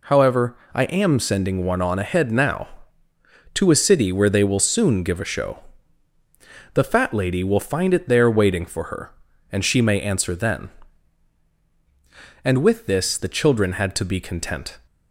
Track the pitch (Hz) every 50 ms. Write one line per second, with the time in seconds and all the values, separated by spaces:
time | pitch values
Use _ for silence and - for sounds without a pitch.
0 | _ - 147 139 135 131 123 127 120 120 - - _ _ - 123 131 - - 185
1 | 208 185 143 117 - - 101 98 95 95 95 92 90 90 90 90 90 90 92 95
2 | 101 - - 170 156 117 110 127 143 131 71 - - - - - - _ _ _
3 | _ _ _ _ _ _ _ _ _ - _ - 196 180 151 - - - 202 156
4 | 110 92 92 95 101 104 98 104 101 98 98 98 - - - 226 233 170 113 92
5 | 85 92 90 90 85 - - - - 50 - - - - - - _ _ _ _
6 | _ _ _ _ _ _ _ _ _ - - - - - _ 139 135 - - 233
7 | 254 - - 104 95 90 90 90 92 95 101 101 - - 143 156 185 185 180 175
8 | - - 123 120 120 117 110 107 104 98 90 85 85 - - 82 80 - - -
9 | - - _ _ - _ _ _ _ _ - 98 92 - - 127 117 110 101 98
10 | - 104 98 90 - - 87 87 113 113 92 - - - - - - - _ _
11 | _ _ _ _ _ _ _ _ _ _ _ _ _ _ _ _ _ _ _ _
12 | _ _ _ - - - _ _ _ 131 131 127 147 220 226 - - - 95 92
13 | - - - - - 92 - - - 151 135 110 98 90 92 - 101 95 - -
14 | 101 87 98 90 - - 87 85 - - - 71 - - - - _ _ _ _
15 | _ _